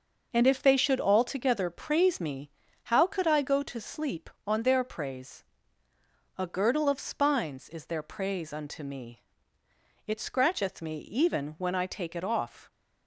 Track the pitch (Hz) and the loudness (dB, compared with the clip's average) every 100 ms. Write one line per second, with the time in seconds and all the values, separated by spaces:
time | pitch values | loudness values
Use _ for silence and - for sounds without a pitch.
0 | _ _ _ 233 240 269 277 269 - 262 | _ _ _ 4 4 6 4 4 2 2
1 | - 208 247 262 262 226 180 - - 302 | 4 4 4 -2 0 0 -2 -4 -2 4
2 | 370 - 160 135 147 _ _ _ - 240 | 4 2 -4 -4 -10 _ _ _ 0 2
3 | 359 - 330 302 269 277 277 233 - - | 4 2 2 2 4 0 0 -8 -10 -4
4 | 302 165 - _ - 214 240 262 254 - | -4 -4 -8 _ -2 0 2 2 0 -6
5 | 139 131 127 - _ _ _ _ _ _ | -6 -6 -12 -18 _ _ _ _ _ _
6 | _ _ _ - 180 180 214 285 294 277 | _ _ _ -6 -4 2 2 4 2 0
7 | - - 285 285 160 131 - 165 - 160 | -6 0 2 2 0 -6 -10 -12 -4 -6
8 | - - 196 190 156 151 147 - 139 139 | -6 -4 -4 -2 -4 -6 -8 -8 -8 -8
9 | 117 120 _ _ _ _ _ _ _ _ | -10 -16 _ _ _ _ _ _ _ _
10 | - 220 - - 277 - 190 - 160 156 | -6 -6 -2 2 2 2 -4 -4 -6 -6
11 | - 220 320 170 143 156 180 185 185 - | -4 0 2 2 -4 -4 -2 -2 -4 -4
12 | 170 175 185 220 120 - - _ _ _ | -6 -4 -2 -2 -2 -10 -20 _ _ _